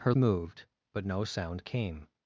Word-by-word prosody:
Her 125 -1 +6
moved, 100 -11 +4 0.3
but 105 -2 -3
no 100 +2 0
sound 90 -4 -4
came. 85 -12 -3
100 Hz, 160 wpm, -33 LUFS, 85-110 Hz, 0.3 s, Her